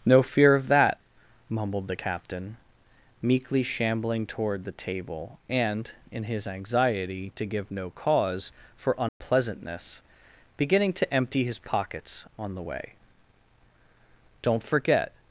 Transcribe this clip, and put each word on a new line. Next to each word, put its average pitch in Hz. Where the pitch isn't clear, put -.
"No 131
fear 143
of 131
that," 139
mumbled 101
the 92
captain, 92
meekly 127
shambling 113
toward 101
the 95
table, 85
and, 113
in 113
his 107
anxiety 95
to -
give 101
no 95
cause 101
for -
unpleasantness, 113
beginning 185
to -
empty 131
his 120
pockets -
on 101
the 92
way. 80
"Don't 117
forget 143